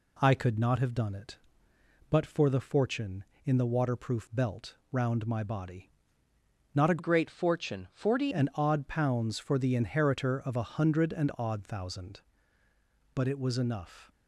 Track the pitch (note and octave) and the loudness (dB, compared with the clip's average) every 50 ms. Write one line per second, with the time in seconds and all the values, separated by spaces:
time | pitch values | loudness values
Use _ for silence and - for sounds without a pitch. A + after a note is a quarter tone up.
0 | _ _ _ - C#3 C3+ C3+ - - B2+ G#2+ A2 A#2 A#2+ B2+ A#2+ C3+ B2+ A#2 B2+ | _ _ _ 2 4 4 4 4 2 0 0 2 2 2 2 0 0 -2 -2 -2
1 | A2+ G#2 G2 G2+ G#2 - - _ _ _ _ _ _ _ _ _ _ _ _ _ | -4 -4 -4 -8 -12 -16 -20 _ _ _ _ _ _ _ _ _ _ _ _ _
2 | - _ D3+ D#3 D3+ - - - D3 C#3 C3 C3 - - - D3 C3 - - - | -4 _ 2 2 2 0 2 4 4 4 4 0 -2 2 2 2 2 2 -2 -6
3 | A2+ F#2+ F#2 G2 - _ _ _ _ C#3 C3 B2+ B2 A#2+ A#2+ B2 B2+ B2 B2 - | -6 -8 -8 -10 -12 _ _ _ _ 0 2 2 2 2 2 0 0 0 -2 -4
4 | - - B2 A2+ - _ - A#2+ B2+ G#2+ F2+ - - - - _ _ _ - B2+ | -2 -4 -4 -4 -4 _ -2 -2 -2 -2 -4 -8 -16 -18 -20 _ _ _ -2 0
5 | A#2+ A#2 A#2 A#2 G#2+ A2+ A#2 A2 G#2+ G2 A2+ G2 F#2 F2+ F2+ F#2+ - _ _ _ | 0 2 0 0 0 -2 -2 -2 -4 -4 -6 -8 -8 -10 -12 -16 -18 _ _ _
6 | _ _ _ _ _ _ _ _ _ _ _ _ _ _ _ C#3+ D3 E3 F3+ D3 | _ _ _ _ _ _ _ _ _ _ _ _ _ _ _ 4 4 4 2 0
7 | E3 E3 E3+ E3 D#3 - - - F3+ F3 E3+ E3 - - G#2 F#2+ F#2 - _ - | 2 2 4 4 2 0 -6 -2 0 0 0 0 -2 -8 -8 -8 -10 -14 _ -4
8 | - G3+ A#3 C4 C#4+ C#4 C4+ D#3+ C3 - - - D3 D3+ D#3 D3+ C3+ - - D#3+ | 0 0 0 2 0 -2 2 2 0 0 2 0 2 2 2 0 -2 -6 -4 -2
9 | D#3 C#3 B2 A#2+ A2+ A2 G#2+ - - - C#3 C3 B2+ C3 B2+ A#2+ A#2 F#2+ - D#3 | 0 0 0 0 0 -2 -4 -6 -4 -2 -2 0 0 0 0 0 0 0 0 2
10 | D3+ C#3+ C3 - - C3 B2+ C3+ - C#3 A2 A#2+ A2 - - - D#3 D#3+ D3 D#3+ | 2 2 0 0 -2 -2 -2 -2 -4 -4 -4 -4 -6 -4 -2 2 2 4 4 4
11 | E3 D#3+ D#3+ E3 D3 C#3+ - - A#2 A2+ A2 G#2 G2 - A#2 G2 F#2 F#2 - F#2+ | 0 0 0 -2 -2 -2 -2 -4 -4 -4 -4 -6 -6 -10 -10 -8 -8 -8 -10 -10
12 | F2+ G2+ G2+ - _ _ _ _ _ _ _ _ _ _ _ _ _ _ _ _ | -12 -14 -16 -18 _ _ _ _ _ _ _ _ _ _ _ _ _ _ _ _
13 | _ _ _ C#3 B2+ B2+ C#3 C#3 C3 C3 A#2 B2+ B2+ A#2+ A#2 G2+ E2+ - - - | _ _ _ -2 -2 -2 -2 -2 -2 -2 0 0 0 0 -2 -4 -8 -12 -18 -20
14 | - - _ _ _ | -20 -20 _ _ _